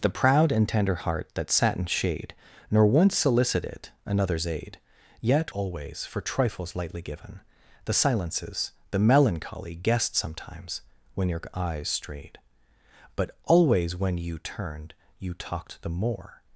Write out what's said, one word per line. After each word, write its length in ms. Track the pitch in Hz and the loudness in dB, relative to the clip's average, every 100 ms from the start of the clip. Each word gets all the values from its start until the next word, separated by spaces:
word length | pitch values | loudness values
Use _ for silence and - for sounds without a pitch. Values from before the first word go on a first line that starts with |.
The 80 | 98 | -2
proud 420 | - 131 143 160 | 2 4 4 4
and 160 | 110 104 | 4 2
tender 280 | 110 98 | 2 0
heart 340 | 87 - 82 - | 0 -2 -4 -4
that 160 | - 80 | -6 -2
sat 260 | - 117 - | 2 2 0
in 80 | |
shade 480 | 90 - 92 78 - - - - - | -4 -2 -2 -2 -8 -16 -20 -20 2
Nor 160 | 110 107 | 6 6
once 280 | 131 196 | 8 4
solicited 760 | - 143 120 127 85 - - - _ | 4 2 4 2 0 -4 -10 -16 _
another's 420 | - 101 95 82 85 | -2 0 0 0 -2
aid, 320 | 78 - - _ _ _ _ | -4 -8 -18 _ _ _ _
Yet 340 | 110 143 160 | 2 2 0
always 520 | 101 98 87 73 - | -4 -4 -4 -8 -10
For 160 | - 107 | -8 -6
trifles 540 | - - 120 - 87 | -4 0 0 0 -6
lightly 260 | 90 85 85 | -6 -6 -6
given, 400 | - 73 - 95 _ _ _ - | -8 -10 -12 -16 _ _ _ -12
The 80 | - | -4
silences, 800 | 104 143 117 85 - - - - _ _ | 0 2 0 -2 -6 -8 -8 -8 _ _
the 80 | 98 | 4
melancholy 760 | 107 139 131 82 - - 82 | 6 8 6 2 -6 -10 -10
guessed 400 | 85 90 117 - | -4 0 0 0
Sometimes, 680 | - 85 78 - 80 82 - - _ _ | -4 -6 -10 -12 -14 -12 -14 -14 _ _
when 140 | - 92 | -2 0
your 120 | 82 - | -2 -6
eyes 360 | 92 90 78 76 | -4 -4 -4 -4
strayed. 500 | - - 73 69 - _ _ _ _ _ - - | -6 -8 -12 -14 -20 _ _ _ _ _ -20 -10
But 160 | - 95 _ | -4 -4 _
always 500 | - 175 160 98 85 | 2 4 6 4 0
when 220 | 87 95 90 | -2 -2 -2
you 220 | 85 82 | -4 -8
turned, 540 | - - 90 76 78 - _ _ | -8 -8 -8 -8 -14 -18 _ _
you 140 | 92 | -8
talked 500 | 85 - 85 - - | -8 -6 -8 -8 -10
the 60 | - | -6
more. 520 | 85 113 113 - - _ | -2 -2 -4 -10 -18 _